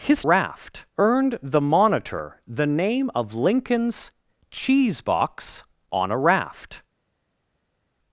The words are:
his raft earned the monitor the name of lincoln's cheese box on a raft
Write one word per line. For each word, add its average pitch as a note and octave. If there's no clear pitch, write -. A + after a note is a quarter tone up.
his -
raft -
earned B3
the C#3
monitor C#3+
the A#2+
name G#3
of A2+
lincoln's A#3
cheese C4
box -
on F#2
a A2+
raft -